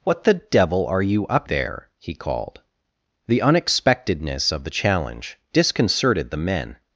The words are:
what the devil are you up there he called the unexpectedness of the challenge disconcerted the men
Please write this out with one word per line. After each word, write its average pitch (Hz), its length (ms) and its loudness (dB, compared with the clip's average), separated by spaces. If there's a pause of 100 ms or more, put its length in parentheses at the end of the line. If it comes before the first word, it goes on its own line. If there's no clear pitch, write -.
what 170 200 -2
the 208 120 6
devil 92 520 2
are 95 160 0
you 101 240 0
up - 200 -2
there - 460 -4 (100)
he 82 160 -10
called 58 460 -6 (680)
the 113 160 2
unexpectedness 104 1080 0
of 73 120 -6
the 80 80 -10
challenge 71 680 -4 (160)
disconcerted 117 760 0
the 76 60 -4
men 76 400 -4 (180)